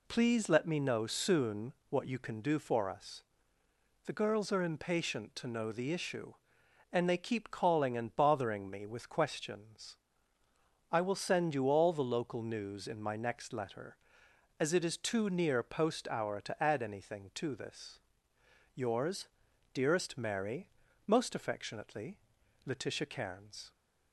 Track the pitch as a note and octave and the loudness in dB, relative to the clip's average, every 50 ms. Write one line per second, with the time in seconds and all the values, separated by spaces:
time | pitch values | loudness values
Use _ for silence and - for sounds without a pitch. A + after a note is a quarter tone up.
0 | _ _ - A#3 A#3 A#3+ A#3+ A#3 G3+ - D#3+ D3+ - E3 D#3 D3 C#3+ C3+ A#2+ A2 | _ _ 2 4 4 6 4 2 4 6 6 6 6 4 0 2 2 2 2 2
1 | A2+ A2 - - - - F#3 D#3 B2+ A2+ G#2 G#2 A2 C3 - _ _ _ C#3+ C3 | 0 -2 -4 -2 2 4 4 4 4 2 0 -2 -6 -8 -10 _ _ _ -2 -2
2 | - C3 B2+ B2+ - - A2+ A2 G#2 C#3+ D#3 D3 - - C#3+ A#2 G2+ F#2+ F#2 - | 0 -2 -6 -6 -6 -8 -8 -4 -2 -2 -2 -2 0 0 2 2 2 0 -4 -8
3 | - - - - _ _ _ _ _ _ _ _ _ _ _ _ _ _ _ _ | -12 -16 -16 -16 _ _ _ _ _ _ _ _ _ _ _ _ _ _ _ _
4 | _ - C#3+ - G#3+ G#3+ G#3+ A3 G3 - G#3 F#3+ F3+ E3+ D#3 C#3+ - F3 F3 E3+ | _ -8 -2 0 2 2 2 0 0 2 2 2 2 2 -2 -4 -2 0 0 0
5 | D#3+ - - B2+ G#2 - _ - - B2+ A#2 A2+ A2 A2 G#2+ A2+ B2 C#3 E3+ F3 | 0 -2 -4 -4 -6 -8 _ -10 -8 -4 -4 -2 -4 -4 -4 -4 -2 -2 -2 -2
6 | - - - A2+ - C3 - _ _ _ _ _ _ _ _ _ _ _ - F3+ | -4 -6 -8 -8 -10 -12 -16 _ _ _ _ _ _ _ _ _ _ _ 0 2
7 | F3 F3+ F3+ F3 - - A#3+ A3 - - - - - F3+ E3+ D#3 C#3 B2+ A#2+ A#2 | 4 4 2 2 0 -2 -2 -2 -2 -6 -4 2 4 4 6 6 4 2 0 -2
8 | A#2 A2 _ - D3 D3 D3+ C3+ B2+ A2+ G#2+ G2+ G2 G2 G2 G2+ G#2 G#2 A2+ A#2 | -4 -2 _ 6 6 6 6 6 2 0 0 -2 -4 -8 -10 -10 -10 -8 -10 -10
9 | - - - - D#3 C3+ - - - - A2 G2+ G#2 A2 G#2+ - - - - _ | -10 -4 2 2 2 2 0 -8 -8 -10 -10 -12 -14 -20 -20 -18 -18 -18 -18 _
10 | _ _ _ _ _ _ _ _ _ _ _ _ _ _ _ _ _ _ - E3 | _ _ _ _ _ _ _ _ _ _ _ _ _ _ _ _ _ _ 2 2
11 | F#3 F#3+ G3 F#3 - - F#3+ F3+ F3 E3+ C#3 C#3 C3 C3 C#3+ D#3 E3 F3 F3 D3 | 2 2 -2 -2 0 2 2 2 2 2 0 2 2 4 4 6 4 4 2 0
12 | C3+ B2 A#2 A#2+ A#2+ - - A#2+ A2+ A#2 A2+ A2 G2+ G2 G2+ G2+ F#2+ - A2+ G#2+ | 0 0 0 0 -2 -2 -6 -6 -4 -4 -4 -4 -4 -6 -8 -8 -8 -10 -10 -6
13 | G#2 G#2+ G#2+ A2 A#2 A#2+ A#2 - - - - A2 G2 F2+ - - - - - _ | -4 -4 -4 -2 -4 -4 -4 -6 -10 -10 -8 -8 -8 -8 -10 -16 -16 -18 -20 _
14 | _ _ _ - - - _ _ _ _ _ _ E3 D3 E3+ F3+ E3 E3+ - - | _ _ _ -20 -20 -20 _ _ _ _ _ _ -2 2 2 0 0 0 -4 -4
15 | - - - A#3 G#3+ G3+ F3+ F3 F3 D#3 C3 A#2+ A2+ _ - - D#3+ D#3+ - - | -4 0 0 2 2 2 2 2 2 4 2 2 0 _ 0 0 0 0 0 -4
16 | - - C3+ A#2 A2 G#2 G#2 G2+ - - A#2 - D#3 D3+ D3+ C3 A#2 G#2 G#2 G2 | -6 -4 -4 -2 -2 -2 -4 -4 -6 -8 -4 0 2 2 2 2 -2 -6 -8 -12
17 | - - A2+ G2+ G2 G2 _ - - D3+ B2 G2+ G#2+ - - - - - - - | -10 -10 -12 -10 -10 -14 _ -6 -6 -6 -6 -6 -10 -14 -14 -16 -18 -18 -20 -20
18 | _ _ _ _ _ _ _ _ _ _ _ _ _ _ _ D3 B2+ A#2+ A2+ A#2 | _ _ _ _ _ _ _ _ _ _ _ _ _ _ _ -4 -2 0 0 0
19 | C3+ E3 G3 - - _ _ _ _ _ _ _ _ _ _ C#3+ B2+ C#3+ E3 F#3 | 0 -2 -4 -6 -10 _ _ _ _ _ _ _ _ _ _ 2 2 4 4 2
20 | - - - - A2+ A2 G2+ F#2+ F#2+ G#2 A#2+ E3+ G3 _ _ _ _ _ _ _ | 0 -4 -6 -4 -2 -2 -2 -2 -2 -4 -6 -8 -10 _ _ _ _ _ _ _
21 | _ - G#3+ B3+ A#3 - - C#3+ - - A#2 - - - A#2+ G#2+ - - - A2 | _ 4 4 4 4 0 -6 -6 -4 -4 -4 -4 -6 -10 -10 -10 -12 -10 -10 -10
22 | G#2 D#3 G#3 _ _ _ _ _ _ _ _ _ _ C#3 B2+ - - D3 - - | -10 -10 -12 _ _ _ _ _ _ _ _ _ _ -8 -6 -4 -4 -4 -2 -4
23 | D#3 - - - A#2 F#2+ F2+ G2 G2+ G#2 - - - - _ _ _ _ _ _ | -6 -6 -4 -6 -6 -6 -6 -10 -16 -18 -18 -18 -18 -18 _ _ _ _ _ _
24 | _ _ | _ _